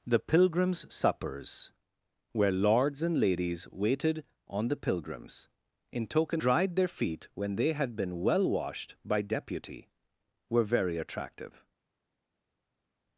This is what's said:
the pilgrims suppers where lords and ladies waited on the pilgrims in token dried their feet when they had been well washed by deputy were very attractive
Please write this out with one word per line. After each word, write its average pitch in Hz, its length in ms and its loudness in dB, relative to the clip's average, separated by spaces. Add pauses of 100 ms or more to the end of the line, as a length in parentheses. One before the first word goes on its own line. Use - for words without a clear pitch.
the 120 100 4
pilgrims 180 760 2
suppers - 800 -2 (580)
where 101 220 4
lords 123 500 4
and 170 140 0
ladies 90 520 2
waited 139 560 -2 (220)
on 107 220 -2
the 143 80 -2
pilgrims 78 720 -6 (420)
in 113 160 -4
token 160 340 0
dried 156 360 2
their 185 140 2
feet 85 460 -4
when 101 220 -4
they 135 160 0
had 139 220 -4
been 90 260 -4
well 151 280 2
washed 76 560 -4
by 104 180 0
deputy 95 680 -6 (580)
were 117 160 2
very 98 340 0
attractive - 680 -8 (1500)